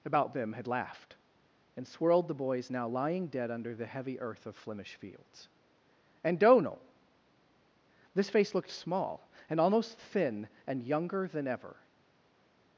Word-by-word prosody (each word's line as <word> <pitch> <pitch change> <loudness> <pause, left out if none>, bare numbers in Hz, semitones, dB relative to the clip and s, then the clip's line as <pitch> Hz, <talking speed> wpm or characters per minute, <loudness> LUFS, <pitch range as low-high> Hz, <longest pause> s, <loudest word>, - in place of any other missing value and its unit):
About - - +2
them 110 -1 -3
had 125 +2 -11
laughed 120 -5 -5 0.6
and 125 0 -10
swirled 170 +3 +4
the 160 - -4
boys 130 -2 -3
now 125 -2 -3
lying 155 +9 -1
dead 125 -5 -4
under 115 0 -6
the 115 +1 -7
heavy 130 +2 -7
earth 115 -1 -9
of 110 - -11
Flemish 105 -2 -12
fields. - - -18 0.7
And 165 +2 +1
Donal! 240 +4 +8 1.3
This 195 0 +2
face 210 -2 +4
looked 185 - -1
small 180 +3 -4 0.2
and 160 +1 +1
almost 225 +6 +3
thin 110 - -2 0.2
and 130 -2 -3
younger 175 +8 -1
than 150 -5 -5
ever. 125 -4 -6
135 Hz, 145 wpm, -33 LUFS, 120-180 Hz, 1.3 s, Donal